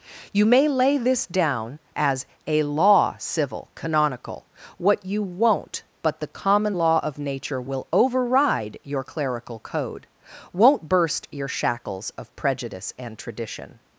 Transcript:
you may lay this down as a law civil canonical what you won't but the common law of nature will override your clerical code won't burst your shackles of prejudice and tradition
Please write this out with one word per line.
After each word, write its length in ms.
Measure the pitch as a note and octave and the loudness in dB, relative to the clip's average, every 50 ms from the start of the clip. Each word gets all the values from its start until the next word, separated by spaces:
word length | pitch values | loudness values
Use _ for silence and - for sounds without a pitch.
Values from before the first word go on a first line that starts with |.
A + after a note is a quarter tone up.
| _ - - - - - | _ -20 -20 -20 -20 -2
you 140 | - G3+ G#3 | 2 2 4
may 220 | A3 A#3+ C4 D4 | 6 6 6 6
lay 300 | D4+ C#4 B3+ B3+ C4+ C#4+ | 4 2 4 4 4 2
this 280 | C#4 A#3 B3 C4 - - | 2 2 2 0 0 -2
down 520 | - E3+ F#3 E3+ D3+ C3+ A#2 A2 A#2 C#3 D3+ _ _ _ | -2 0 0 2 2 0 -2 -4 -6 -8 -12 _ _ _
as 300 | - D3 C#3+ C3+ B2+ - _ _ _ _ | 0 0 0 0 0 -6 _ _ _ _
a 160 | - D#3 D#3 D3+ | 0 0 0 2
law 520 | D3 D3 D3+ E3+ G3+ G#3 E3+ B2 F#2+ G#2 | 0 0 2 4 6 6 6 4 2 -2
civil 540 | G#2 - - - E3 D3 C3 - E2+ - _ _ | -6 -10 -4 -2 -2 -2 -2 -2 -10 -10 _ _
canonical 720 | - - D#3+ D#3+ D#3 D3+ D3 C3+ - - - F#2+ - _ _ _ - - - - | -8 -4 0 2 2 2 2 0 -6 -8 -10 -10 -10 _ _ _ -20 -20 -20 -12
what 280 | - D#3 G3 G3+ - - | 0 2 2 2 2 -2
you 160 | F#3 G3+ G#3+ | -4 -2 -2
won't 640 | G#3 F#3 F3 F3+ A3+ A#3 G3 B2+ D#2 - - - - _ _ _ | -2 -4 -2 0 2 2 2 0 -2 -10 -12 -14 -14 _ _ _
but 180 | - - - _ | -2 -2 -2 _
the 80 | D3+ | -10
common 460 | - _ - - G3 G3+ G#3 G#3+ G#3+ | -10 _ -4 0 2 2 2 2 0
law 300 | G3+ F3 E3 D#3+ D#3+ D#3+ | 0 2 2 4 2 2
of 160 | - D3+ C#3 D3 | 0 -2 -6 -4
nature 420 | C#3+ C#3+ C#3 C3+ - - C#3+ B2+ | -6 -4 -6 -6 -6 -4 -6 -4
will 280 | B2+ C3 C3+ C3+ - _ | -4 -4 -6 -6 -4 _
override 880 | - F#3+ A#3+ C4 A#3 C4 B3+ A#3+ B3+ C4+ D4 B3 D#3 B2 A2 A2 G#2 - | 2 4 4 4 2 0 0 2 2 2 2 2 0 -2 -2 -6 -8 -12
your 200 | _ C#3 C#3+ C3+ | _ -4 -4 -4
clerical 580 | C3 - - D#3+ C#3+ C3 B2 A#2 _ - A#2 A2+ | -4 -4 -4 -2 -2 -2 -2 -4 _ -8 -12 -12
code 480 | _ - - D#3+ C3+ G#2+ - - - _ _ _ _ - - - - - | _ -6 -4 -4 -2 -4 -6 -8 -14 _ _ _ _ -20 -20 -20 -20 -10
won't 360 | - F3 G#3 C4 D4 - - D3 | 2 6 6 6 6 4 0 0
burst 400 | F#3 F3+ E3+ D3+ - - - _ | 2 2 2 2 -2 -6 -8 _
your 180 | - C#3 C#3 C3+ | -8 -6 -6 -4
shackles 640 | - - - C3 A#2+ A#2 _ A#2 G2 F#2+ G#2+ - | -4 0 0 0 0 0 _ -6 -6 -6 -6 -10
of 240 | - - A#2 _ _ | -10 -10 -14 _ _
prejudice 560 | - - C#3+ C3+ C3 B2+ A2+ G2 F#2 - - - - | -2 -2 -2 -2 -2 -4 -8 -8 -8 -10 -10 -10 -10
and 200 | B2 A#2 A2 - | -10 -10 -10 -10
tradition 600 | - B2 G#2+ A#2 A#2 - - - C#2+ - - A2+ _ _ _ | -10 -10 -6 -6 -8 -6 -8 -12 -12 -14 -16 -20 _ _ _